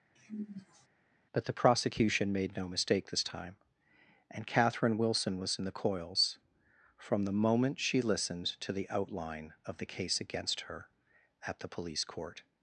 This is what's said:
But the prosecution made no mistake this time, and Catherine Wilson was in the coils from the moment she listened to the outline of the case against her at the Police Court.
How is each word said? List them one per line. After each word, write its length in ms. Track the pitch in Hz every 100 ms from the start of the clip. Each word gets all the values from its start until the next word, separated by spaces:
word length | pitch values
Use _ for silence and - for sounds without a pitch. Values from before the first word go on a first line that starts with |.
| _ _ - 214 208 196 - - _ _ _ _ _
But 140 | -
the 80 | -
prosecution 800 | - 131 120 120 - 107 - 101
made 240 | 98 95 98
no 100 | 92
mistake 420 | 90 - 98 -
this 140 | -
time, 340 | - 87 90 90 _ _ _ _ _ _ _
and 160 | - 110
Catherine 500 | 127 117 - 120 107
Wilson 420 | 113 110 - 92
was 200 | 95 -
in 60 |
the 60 | 95
coils 680 | - 107 92 85 95 - - _ _ _ _ - _
from 260 | - 107
the 80 | 98
moment 480 | 101 110 117 127 156
she 220 | - 131
listened 460 | 117 95 - 87 90
to 260 | - -
the 160 | 98 95
outline 640 | 104 98 98 80 78 78 -
of 120 | - 95
the 80 |
case 340 | - - 90 -
against 420 | - 87 90 -
her 280 | - 82 - _ _ _ _ _ -
at 120 | -
the 100 | 90
Police 340 | - 85 76
Court. 400 | - - 82 - _ _